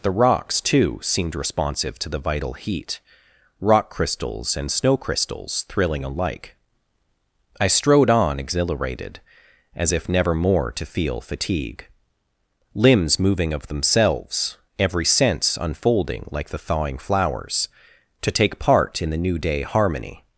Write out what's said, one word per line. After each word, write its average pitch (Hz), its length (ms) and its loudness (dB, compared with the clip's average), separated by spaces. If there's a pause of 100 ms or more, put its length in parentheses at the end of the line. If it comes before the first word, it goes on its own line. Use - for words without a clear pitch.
The 101 100 0
rocks, 110 500 2
too, 90 400 2
seemed 82 340 -4
responsive 73 640 -4
to - 100 -6
the 73 100 -4
vital 69 340 -4
heat, - 460 -6 (600)
rock 107 320 4
crystals 60 680 -4
and 71 140 -4
snow 131 260 2
crystals - 720 -6
thrilling 78 340 0
alike. 69 520 -6 (1040)
I 101 80 2
strode 143 420 4
on 90 300 2
exhilarated, 69 800 -4 (560)
as 87 160 0
if 82 180 -2
never 87 240 2
more 82 380 2
to - 140 -8
feel 65 360 -4
fatigue, 67 640 -6 (880)
limbs 107 460 6
moving 87 340 2
of 73 140 -8
themselves, 73 920 0 (220)
every 92 260 0
sense - 560 0
unfolding 78 680 -2
like 73 180 -6
the 78 80 -8
thawing 76 400 -4
flowers, 71 720 -2 (540)
to - 100 -2
take - 280 0
part - 420 2
in 82 80 -2
the 78 80 -2
new 87 200 0
day 73 260 -2
harmony. 76 600 -2 (140)